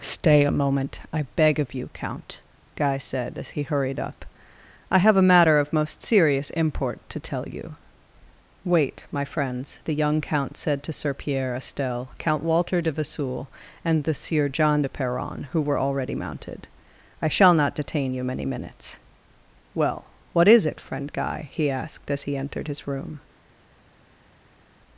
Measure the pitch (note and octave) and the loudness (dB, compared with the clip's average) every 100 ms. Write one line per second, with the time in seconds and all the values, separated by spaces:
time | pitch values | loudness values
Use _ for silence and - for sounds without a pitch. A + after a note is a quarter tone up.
0 | - - D#3+ D3 C#3+ D3 C#3 C#3 C#3 - | -2 2 6 6 6 4 2 2 -2 -6
1 | - D#3 C#3+ - D#3 D3+ C#3 C3 D3 - | -6 -4 -4 2 4 4 -2 -4 -8 -8
2 | G2 B2+ - - _ _ _ - C#3+ C3+ | -8 -8 -12 -20 _ _ _ -2 -2 -2
3 | - C3+ B2 - C#3 - C#3 C#3+ C3+ C3+ | -4 -4 -4 -6 -8 -6 -2 0 0 -2
4 | - - - - - - - - _ F#3 | -6 -8 -16 -16 -20 -20 -20 -20 _ 4
5 | G3+ F#3+ F#3 F3+ E3 D3+ C#3+ D#3 D3+ - | 6 6 6 6 6 4 2 0 -2 -4
6 | - G#3+ D#3 C3+ C#3 E3 D#3+ - C3 - | 2 4 4 2 -2 0 0 0 -4 -6
7 | - D3 - C3+ - - - D3+ - - | -8 -8 -4 -6 -6 -8 -10 -14 -20 -20
8 | _ - - _ _ _ F3+ F3 C#3+ - | _ -20 -20 _ _ _ 0 2 2 -2
9 | - C#3 C#3+ - C3+ B2 C#3 - - D3 | -6 -6 -4 -4 -2 -4 -8 -8 -4 0
10 | D3+ D3+ - D3+ C3+ - - C#3 - D3+ | 2 0 0 -2 -2 -4 -2 -2 -2 -4
11 | D3 C3+ - C3+ C3 B2+ - - C3 A#2+ | -2 -4 -4 -2 -2 -4 -6 -4 -2 -4
12 | B2+ - E3 D#3 E3 E3 E3+ F3+ D#3+ D3+ | -8 -6 -2 -2 2 0 2 0 0 -2
13 | D3+ - C3+ B2+ C#3 - - - E3 D#3+ | -4 -4 -4 -4 -8 -16 -20 -8 0 2
14 | D3 D3 - D#3 C#3+ - D3+ D3 C#3 - | 2 -2 0 0 0 2 2 2 0 -2
15 | B2+ B2+ D3+ - C#3+ E3 D3 C3+ C#3 C#3 | -4 -2 -6 -8 -4 -2 0 0 0 -2
16 | B2+ B2 F2+ C#2+ - - - - - - | -4 -4 -6 -8 -10 -12 -14 -20 -20 -20
17 | - - D#3 - F#3 E3 C#3+ - C#3+ D3+ | -20 -4 -2 6 6 6 2 0 -4 -2
18 | C3+ B2+ B2+ C3 C3+ B2 - - - - | -2 -2 -4 -4 -4 -4 -8 -10 -12 -12
19 | - _ _ _ _ _ _ E3 D3 - | -20 _ _ _ _ _ _ -2 -2 -2
20 | - - _ F3 F#3 A#3 D#3+ - - C3+ | -12 -20 _ 4 8 8 6 -4 -10 -8
21 | C#3+ - C#3 - D3 - D3 C3 D#3 - | -6 -4 -4 -6 -8 -2 -2 -2 -6 -10
22 | - C#3+ - C3+ C#3 C3+ C#3 C#3+ - C#3 | -6 -6 -4 -6 -6 -6 -6 -6 -4 -6
23 | - D3+ _ _ _ _ _ _ _ _ | -8 -12 _ _ _ _ _ _ _ _
24 | _ _ _ _ _ _ _ _ _ | _ _ _ _ _ _ _ _ _